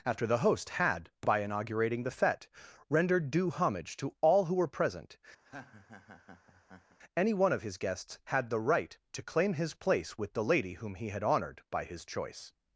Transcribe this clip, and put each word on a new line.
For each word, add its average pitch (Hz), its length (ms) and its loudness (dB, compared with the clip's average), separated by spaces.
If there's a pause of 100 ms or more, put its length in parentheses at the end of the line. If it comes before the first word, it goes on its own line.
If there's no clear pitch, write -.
After 120 220 0
the 113 140 4
host 170 300 2
had, 98 420 -2 (100)
by 107 200 4
inaugurating 107 600 0
the 123 160 -6
fete, - 320 2 (400)
rendered 170 400 2
due 175 220 2
homage 110 460 -2
to - 220 -6
all 180 260 6
who 165 100 -2
were 180 120 2
present, 98 520 -4 (2000)
any 208 180 2
one 185 160 4
of 117 120 0
his 104 140 -8
guests - 500 -6
had 127 240 -2
the 113 100 0
right 123 360 0 (140)
to - 120 -10
claim 185 320 0
his 156 200 -2
place 127 420 -2
with 104 180 -6
the 110 100 -2
lady 120 300 0
whom 104 200 -8
he 110 140 -6
had 98 160 -6
honored 104 380 -2 (100)
by 80 100 -2
his 87 220 -12
choice. - 480 -8 (220)